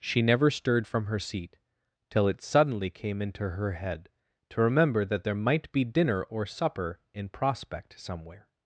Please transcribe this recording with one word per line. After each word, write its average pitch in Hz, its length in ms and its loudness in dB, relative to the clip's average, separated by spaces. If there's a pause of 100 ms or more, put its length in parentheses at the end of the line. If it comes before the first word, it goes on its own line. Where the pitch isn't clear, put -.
She - 200 0
never 123 260 6
stirred 120 380 0
from 110 180 -2
her 104 140 -2
seat, - 380 -8 (520)
till 101 180 4
it 95 140 0
suddenly 123 480 2
came 101 320 -6
into 101 300 -4
her 98 220 -4
head 87 360 -8 (400)
to - 100 -4
remember 117 460 4
that 98 180 -2
there 104 120 -2
might 123 360 -2
be 135 140 2
dinner 117 380 0
or 110 220 -4
supper 92 540 -6 (140)
in 98 160 -8
prospect - 720 -6
somewhere. 82 480 -12 (180)